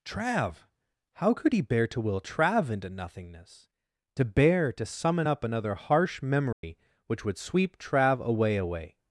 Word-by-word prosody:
Trav! 245 +2 -2 0.6
How 220 - +2
could 315 +5 +1
he 215 - +3
bear 115 -7 +1
to 120 - -5
will 100 -3 -2
Trav 160 - +1
into 100 -3 -6
nothingness, 90 -2 -15 0.5
to 135 - +1
bear 150 - +4
to 115 - -7
summon 165 +6 0
up 150 -4 0
another 115 -3 -3
harsh 150 - +1
memory 130 -12 -2 0.3
which 115 0 -5
would 100 -3 -4
sweep 185 +1 -1
Trav 135 -2 +2
away 110 -2 +1
away? 85 -4 -6
115 Hz, 160 wpm, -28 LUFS, 100-160 Hz, 0.6 s, bear